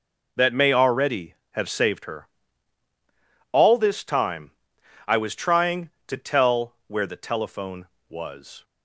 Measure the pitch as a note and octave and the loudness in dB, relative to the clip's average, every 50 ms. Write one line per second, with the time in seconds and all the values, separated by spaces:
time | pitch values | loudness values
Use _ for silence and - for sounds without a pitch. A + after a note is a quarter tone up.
0 | _ _ _ _ _ _ _ - B2+ B2+ A#2+ C3 C#3 C#3 C3+ B2 C3 C3 A#2+ B2+ | _ _ _ _ _ _ _ 0 0 2 4 2 2 4 4 4 4 4 2 0
1 | C#3 C#3+ B2 G2 E2+ E2 _ _ _ _ _ A2 G2 - - - B2+ A2 G2 - | -2 -2 -2 -6 -8 -12 _ _ _ _ _ -6 -6 -6 -2 0 0 0 0 -2
2 | - - D#2+ D2+ - _ _ _ _ _ _ _ _ _ _ _ _ _ _ _ | -8 -14 -14 -14 -16 _ _ _ _ _ _ _ _ _ _ _ _ _ _ _
3 | _ _ _ _ _ _ _ _ _ _ - C3+ D#3+ G#3 A#3 A3+ G#3+ G#3 F#3+ - | _ _ _ _ _ _ _ _ _ _ 4 6 6 6 6 4 2 -2 -2 -4
4 | - - C#3+ C3+ A2+ F#2 E2+ D#2+ D2+ D2 _ _ _ _ _ _ _ _ _ - | -8 -2 0 0 0 0 -4 -8 -12 -18 _ _ _ _ _ _ _ _ _ -18
5 | - - A2+ A2+ A2 G#2 - - - F3+ E3+ E3+ F3 F3 F3 F3+ E3+ D#3 _ _ | -2 0 0 0 0 -4 -8 -6 0 2 2 2 2 0 -2 -6 -8 -12 _ _
6 | _ - C3 B2+ _ - - C#3+ C3 B2 B2 A#2+ A#2+ A2+ _ _ _ _ G#2 G#2+ | _ -12 -12 -10 _ 0 2 4 4 4 2 0 -2 -6 _ _ _ _ -4 -4
7 | G2+ F2 F2+ - - - A#2 A2+ A2 - _ G#2 G2 F#2+ F#2 F2+ F2 _ _ _ | -4 -4 -6 -14 -6 -6 -4 -4 -4 -6 _ -10 -8 -8 -10 -12 -14 _ _ _
8 | _ _ D#2+ E2+ E2 D2 C#2+ C#2+ C#2 - - - _ _ _ _ | _ _ -12 -10 -10 -10 -12 -16 -18 -20 -20 -20 _ _ _ _